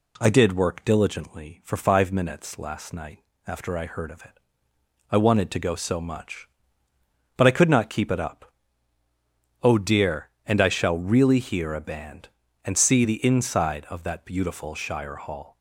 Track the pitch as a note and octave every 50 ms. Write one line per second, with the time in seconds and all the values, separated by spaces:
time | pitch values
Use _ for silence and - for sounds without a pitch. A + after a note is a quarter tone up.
0 | _ _ _ - A#2 A#2 G2 C3 A#2 G2 F#2 F#2 F#2 F2 - - _ - G#2+ G#2+
1 | G#2 F#2 - - D#2 - - E2 D2+ D2+ E2+ _ _ - G#2+ G2 - G#2+ G2 F#2+
2 | G2 F2+ G2 F#2+ F2+ E2 C#2+ - - - - - D#2+ D2 D2+ - - - - E2+
3 | D#2 D2+ - _ _ _ _ _ _ - F2 - - F#2 F2+ E2 E2 E2 - -
4 | E2 D#2 E2 - - - _ _ _ _ _ _ _ _ _ _ _ _ _ _
5 | _ _ - G#2+ G#2+ A2+ A#2 G#2+ F#2 - - F#2 E2+ F2+ E2+ - - - F#2 E2+
6 | E2+ E2 D#2 D2+ - - - - - _ _ _ _ _ _ _ _ _ _ _
7 | _ _ _ _ _ _ _ - B2+ B2+ B2+ - F3 D#3+ D3+ A#2+ G#2 - - A#2
8 | G#2 G#2+ F#2+ E2+ E2 D2 - _ - _ _ _ _ _ _ _ _ _ _ _
9 | _ _ _ _ _ _ _ _ _ _ _ _ - B2 A#2+ G#2+ F#2+ F2+ G#2+ G#2
10 | G2+ F2+ D#2 D2+ - _ _ _ _ - G#2+ G2+ G2 F2+ - - - F#2 E2+ E2+
11 | F2 F#2+ A2 B2+ C3+ C3 C3 B2+ - - G2+ F2+ D#2+ D#2 D#2 D2+ D2+ - D#2 D2+
12 | D2+ D2+ C2 - - - _ _ _ _ _ _ _ G2 F#2 - - - C3 B2+
13 | A#2+ G#2+ A2 - - B2+ C3 B2+ A#2+ - - G2 E2 D#2 D2+ D2+ - - F#2+ F2
14 | E2 F2+ E2 D#2 _ - F2+ F#2+ F#2+ E2+ - - - D#2 D#2 - - - E2 D2+
15 | C#2+ C#2+ C#2+ - - - D2+ C#2+ C#2+ - _ _